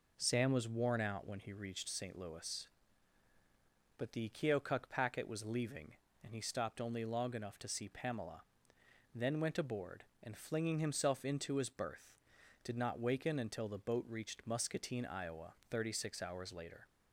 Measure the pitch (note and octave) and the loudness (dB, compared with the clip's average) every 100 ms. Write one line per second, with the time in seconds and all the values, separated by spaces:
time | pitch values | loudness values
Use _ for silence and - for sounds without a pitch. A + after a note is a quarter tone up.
0 | _ - - B2 C3 C3 A2+ A2+ B2 A#2 | _ -2 4 6 8 6 4 2 4 4
1 | G#2 G2 - G2 G2+ G2+ G2 F2+ - - | 2 0 -4 -6 -6 -6 -6 -6 -4 -4
2 | F#2+ F2 F2+ D#2+ - - - _ _ _ | -4 -6 -6 -6 -6 -6 -8 _ _ _
3 | _ _ _ _ _ _ _ _ _ - | _ _ _ _ _ _ _ _ _ -8
4 | A#2+ B2 A2 - D#3 C#3+ - C3 - - | -4 -2 -4 2 4 4 4 0 0 0
5 | B2+ - A#2 G#2+ G#2+ A#2+ A#2 B2+ D2+ - | 0 0 -4 -4 -2 0 -2 -6 -12 -20
6 | _ _ - A2+ - - A2 - A#2 A#2 | _ _ -10 -6 -4 -2 -2 -2 -2 -2
7 | A2+ A#2 B2 A#2+ G#2 - G2+ - G2+ - | 0 0 0 -2 -6 -8 -6 -4 -6 -4
8 | B2+ A2+ E2+ D#2+ - _ _ _ - - | -2 -2 -6 -10 -16 _ _ _ -20 -20
9 | _ A#2 B2 D#3 D#3+ E3 C#3 G#2+ F2 F2 | _ 0 2 2 2 0 0 -2 -4 -10
10 | - _ - G#2+ - D#3 E3 D#3 D#3 C#3+ | -16 _ -12 -10 -2 2 4 4 2 4
11 | C#3+ C3 C3+ C#3+ - C#3 B2+ - E2+ - | 4 4 2 0 2 2 0 -2 -6 -6
12 | - - _ - - - - A#2+ A#2+ E2+ | -18 -20 _ -20 -20 -10 -4 0 0 2
13 | A#2 C3 D#3+ D3+ A2 - A2 G2+ - A#2+ | 2 4 2 2 0 -2 -2 -2 2 2
14 | A#2 A2+ A2 - - A#2 - - - B2 | 2 -6 -6 -8 -2 0 0 -2 -2 -2
15 | - F#2 F2 E2 E2+ - - A#2 A2 G#2+ | -2 -2 -4 -6 -10 -16 -4 0 0 0
16 | G#2+ - F2 F2+ F#2 F2+ E2+ - - _ | -4 -4 -4 -4 -6 -8 -10 -12 -20 _
17 | _ | _